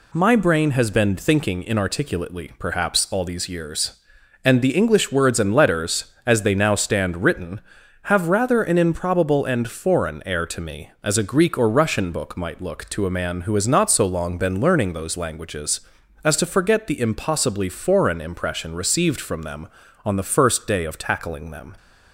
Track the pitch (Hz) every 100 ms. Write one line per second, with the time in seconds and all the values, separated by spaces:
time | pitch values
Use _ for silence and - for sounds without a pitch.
0 | _ 156 196 240 180 156 151 131 113 110
1 | 101 92 - 156 143 90 95 110 95 -
2 | 143 90 85 87 76 - 90 90 82 -
3 | - 98 90 90 90 87 78 78 - -
4 | _ - _ _ 131 127 131 143 226 208
5 | - 135 135 117 98 117 143 82 82 -
6 | - _ - 113 104 98 107 101 - 104
7 | 92 85 117 - 87 101 - - - _
8 | - 202 165 202 247 240 196 170 170 165
9 | 185 180 151 143 127 120 117 - 190 170
10 | 82 76 - 87 85 - 82 73 82 _
11 | 107 104 98 131 170 - 113 117 156 -
12 | 90 82 76 - 85 78 90 76 - -
13 | 95 90 90 90 90 104 104 156 214 -
14 | 98 90 87 87 95 95 151 180 95 80
15 | 80 87 82 78 80 73 78 - - _
16 | _ - 156 151 175 196 185 220 - 151
17 | 117 104 - 156 131 101 92 - - 196
18 | 127 85 80 85 82 - 82 85 - -
19 | 175 82 - 82 78 73 80 - - _
20 | 107 98 95 - 127 - - 98 80 -
21 | - 98 87 73 80 76 - 92 _ _
22 | _